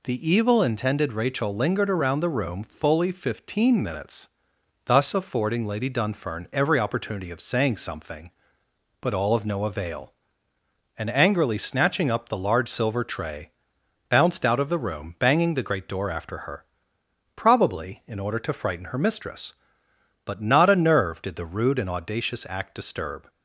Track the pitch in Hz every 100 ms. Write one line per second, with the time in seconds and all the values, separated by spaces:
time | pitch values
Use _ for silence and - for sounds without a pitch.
0 | - 123 160 196 233 233 143 107 127 143
1 | 147 107 123 - 107 101 143 190 202 180
2 | 135 143 175 135 85 90 117 - 147 160
3 | 180 180 131 107 - 202 240 233 98 78
4 | - - - _ _ _ _ _ - 127
5 | 139 196 185 120 107 117 107 104 131 127
6 | 107 107 92 82 87 135 143 147 104 127
7 | - 101 90 82 - 123 139 104 - 78
8 | - 78 85 _ _ _ _ _ _ _
9 | 131 98 101 113 104 101 107 98 87 76
10 | 69 _ _ _ _ _ _ _ _ -
11 | 110 120 175 185 139 107 - 131 170 -
12 | 147 113 - 95 95 120 120 - 113 113
13 | 117 - 82 76 80 _ _ _ _ _
14 | _ 123 170 - 120 120 143 170 113 76
15 | 80 - 127 156 170 143 107 98 - 95
16 | 98 80 - - - 73 _ _ _ _
17 | _ _ _ - 220 240 170 85 90 -
18 | - 101 98 113 - 143 101 90 90 127
19 | 196 - - - - _ _ _ _ _
20 | _ _ - 98 107 139 180 196 165 151
21 | 87 80 98 82 82 95 123 131 95 90
22 | 80 110 - 120 - 95 - - - -
23 | 78 71 - _